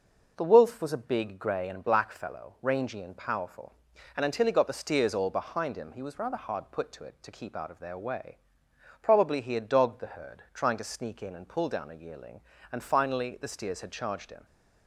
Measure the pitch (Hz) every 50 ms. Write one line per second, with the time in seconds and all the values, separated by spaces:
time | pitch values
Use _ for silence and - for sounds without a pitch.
0 | _ _ _ _ _ _ _ - 170 165 214 233 233 220 - - 165 143 156 127
1 | 117 - 131 113 110 104 95 95 - 107 98 92 92 92 95 98 - 117 113 107
2 | 104 - - - - 76 67 62 58 - - _ - 131 135 135 131 120 - 104
3 | 92 87 92 - - - 113 104 90 87 - - - - _ _ _ _ _ -
4 | - - - - 143 143 143 - 233 233 196 185 131 - - - - - 156 139
5 | 120 107 107 101 95 95 92 95 - - - 170 165 143 104 87 78 80 85 123
6 | 131 143 - - 214 254 262 - - - 107 95 82 _ - - 147 - - -
7 | 78 67 - _ - - 104 - 123 98 - 95 78 80 85 82 87 87 90 92
8 | 101 123 131 98 - - - _ _ _ _ _ _ _ _ _ - - - _
9 | - - 220 208 190 147 147 139 113 127 120 113 107 104 135 135 131 120 107 -
10 | 92 87 - 90 76 65 58 - - _ _ - - 127 113 110 104 - - -
11 | 127 113 98 - 110 98 90 85 92 - - 165 170 139 - 92 73 73 82 80
12 | 82 82 78 69 62 60 58 - _ - - - - - - 123 - - 151 135
13 | 135 135 131 127 123 123 - - - 131 - - 117 98 92 - - 92 - -
14 | 123 107 101 90 - - - - - _ _ _ _ _ _ _ _